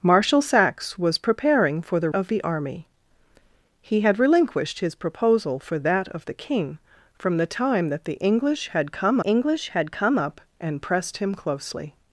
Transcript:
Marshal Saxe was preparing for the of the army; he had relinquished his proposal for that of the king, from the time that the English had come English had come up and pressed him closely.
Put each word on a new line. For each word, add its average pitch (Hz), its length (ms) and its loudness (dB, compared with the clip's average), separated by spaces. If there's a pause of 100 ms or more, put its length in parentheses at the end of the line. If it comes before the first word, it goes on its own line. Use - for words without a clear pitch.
Marshal 196 380 6
Saxe - 560 0
was 170 220 0
preparing 220 640 2
for 175 160 -2
the 160 140 0
of 190 140 -2
the 220 140 -2
army; 156 420 -6 (960)
he 214 200 0
had 208 180 4
relinquished 269 640 2
his 170 120 -2
proposal 196 640 0
for 156 220 -6
that 180 300 0
of - 160 -10
the - 80 -8
king, 156 460 -4 (380)
from 180 200 0
the 165 100 2
time 226 400 0
that 147 160 -4
the 156 120 -6
English 240 560 0
had 151 200 -2
come 220 300 0
English 247 520 0
had 160 180 -2
come 226 280 0
up 151 240 -6 (180)
and 156 220 -6
pressed 180 340 -4
him 196 180 -2
closely. 151 600 -6 (180)